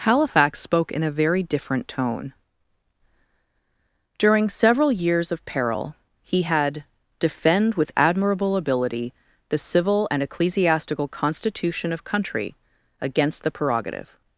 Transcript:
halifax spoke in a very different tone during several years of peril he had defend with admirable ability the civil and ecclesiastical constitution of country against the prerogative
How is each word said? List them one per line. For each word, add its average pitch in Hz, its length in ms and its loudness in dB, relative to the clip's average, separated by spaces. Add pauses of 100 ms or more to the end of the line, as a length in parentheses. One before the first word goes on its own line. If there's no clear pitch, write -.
halifax 220 580 2
spoke - 320 0
in 160 120 -2
a 156 80 -2
very 156 320 0
different 135 440 -4
tone 127 460 -4 (1800)
during 214 320 4
several 247 420 4
years 170 400 0
of 170 140 -6
peril 120 500 -2 (280)
he 180 180 0
had 151 440 0 (340)
defend 190 560 2
with 156 200 0
admirable 196 640 2
ability 123 560 -2 (360)
the 151 100 -2
civil 202 500 0
and 139 140 -2
ecclesiastical 160 840 0
constitution 170 840 -4
of 165 140 -8
country 151 500 -4 (460)
against 143 420 0
the 160 80 0
prerogative 110 680 -4 (200)